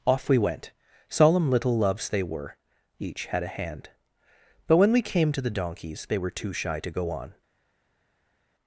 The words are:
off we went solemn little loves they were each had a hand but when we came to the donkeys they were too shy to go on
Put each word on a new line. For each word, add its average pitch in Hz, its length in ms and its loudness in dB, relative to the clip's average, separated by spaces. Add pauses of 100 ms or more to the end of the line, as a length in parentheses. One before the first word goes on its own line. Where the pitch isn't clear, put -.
off 131 200 2
we 139 100 6
went 92 340 -2 (380)
solemn 160 420 4
little 123 260 2
loves 101 320 0
they 98 140 0
were 80 340 -8 (400)
each - 300 -8
had 90 160 -2
a 87 40 -6
hand 82 440 -10 (760)
but 160 120 6
when 202 140 6
we 240 120 4
came 160 300 0
to 135 80 -4
the 123 100 -2
donkeys 85 560 -6
they 104 120 -2
were 90 120 -2
too 95 240 -8
shy 80 260 -4
to 85 120 -8
go 87 180 -4
on 67 260 -8 (1300)